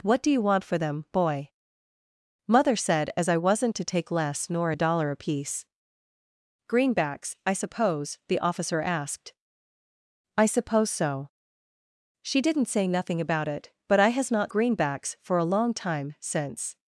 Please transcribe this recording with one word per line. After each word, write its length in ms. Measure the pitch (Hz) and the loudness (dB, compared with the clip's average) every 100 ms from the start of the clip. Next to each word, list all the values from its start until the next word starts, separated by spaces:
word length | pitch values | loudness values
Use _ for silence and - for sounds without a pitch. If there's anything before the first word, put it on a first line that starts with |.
"What 200 | 190 247 | 2 2
do 80 | 302 | 2
you 100 | 277 | 2
want 220 | 202 196 | 2 0
for 160 | - 170 | 0 -2
them, 260 | 156 147 - | -2 -4 -4
boy?" 380 | 190 170 143 147 _ _ _ _ _ _ _ _ _ - | 0 0 -2 -8 _ _ _ _ _ _ _ _ _ 4
"Mother 280 | 233 294 | 4 4
said 360 | 214 - 160 151 | 0 2 0 0
as 140 | - 175 | 0 2
I 80 | 170 | 2
wasn't 380 | 175 214 240 | 4 2 0
to 100 | 214 | -2
take 240 | 175 180 - | -2 -2 0
less 400 | 170 147 139 - | -2 -2 -4 -4
nor 220 | 170 170 | -2 -2
a 60 | 151 | 0
dollar 360 | 165 170 147 | 0 2 0
apiece." 540 | 139 - 147 143 - - _ _ _ _ _ _ _ _ _ - | -2 -4 -4 -4 -10 -12 _ _ _ _ _ _ _ _ _ -2
"Greenbacks, 680 | 233 269 185 151 143 - - - | 2 2 2 -2 -4 -12 -6 -4
I 60 | |
suppose?" 640 | 196 196 - 214 151 147 - - | -2 -4 -2 0 0 -6 -10 -2
the 120 | 185 | 0
officer 400 | 175 175 170 165 | 0 -2 -2 -2
asked. 540 | 160 165 143 - - _ _ _ _ _ _ _ _ _ _ - | -2 -4 -6 -10 -14 _ _ _ _ _ _ _ _ _ _ 0
"I 80 | 220 | 2
suppose 440 | - - 220 220 | 2 0 0 0
so. 380 | - 151 135 143 _ _ _ _ _ _ _ _ _ | -2 -2 -2 -10 _ _ _ _ _ _ _ _ _
She 180 | - 277 | -2 0
didn't 300 | 285 311 233 | 0 0 0
say 180 | 214 190 | 0 0
nothing 320 | 180 - 170 | 0 -2 -4
about 300 | 156 160 151 | -2 -2 -2
it; 240 | 147 - _ _ | -6 -12 _ _
but 100 | 196 | 4
I 100 | 208 | 4
has 220 | 247 262 | 2 0
not 220 | 220 202 | 0 0
greenbacks 680 | 208 240 208 151 139 - - | 0 0 0 0 -2 -8 -12
for 160 | - 180 | 0 0
a 140 | 170 | 2
long 240 | 196 233 | 2 0
time 400 | 220 190 151 139 - | -2 -4 -4 -4 -10
since." 560 | - 165 143 123 - - _ | -6 -4 -4 -8 -12 -12 _